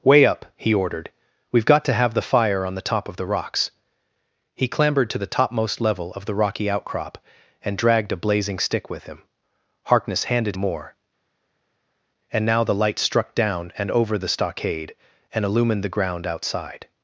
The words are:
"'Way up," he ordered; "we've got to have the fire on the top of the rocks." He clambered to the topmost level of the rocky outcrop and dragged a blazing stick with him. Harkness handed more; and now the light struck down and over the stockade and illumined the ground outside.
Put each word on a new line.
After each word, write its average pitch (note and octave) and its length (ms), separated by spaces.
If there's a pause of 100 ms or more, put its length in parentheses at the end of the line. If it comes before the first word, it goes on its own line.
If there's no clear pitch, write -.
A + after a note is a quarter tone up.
"'Way C#3 220
up," G2 300
he - 180
ordered; F2 380 (400)
"we've A#2 140
got D3 200
to B2+ 80
have A#2 220
the A2 80
fire G#2 420
on F#2 100
the F#2+ 60
top - 260
of F#2 100
the F#2+ 80
rocks." F2+ 440 (840)
He C3 120
clambered C#3+ 440
to - 80
the G2+ 80
topmost A#2 520
level F#2 360
of G2 100
the G#2 100
rocky G2+ 340
outcrop F2+ 480 (460)
and G2+ 140
dragged A2+ 340
a G2 60
blazing G2+ 400
stick - 320
with D#2+ 160
him. D2+ 160 (640)
Harkness A2+ 400
handed A2+ 300
more; F#2 400 (1400)
and A2 140
now A2+ 180
the A2 120
light G#2+ 240
struck - 360
down F2+ 440
and G2+ 120
over A2 280
the F2+ 100
stockade E2+ 640 (400)
and A2 100
illumined G#2+ 400
the G2 60
ground F2+ 380
outside. E2 600 (160)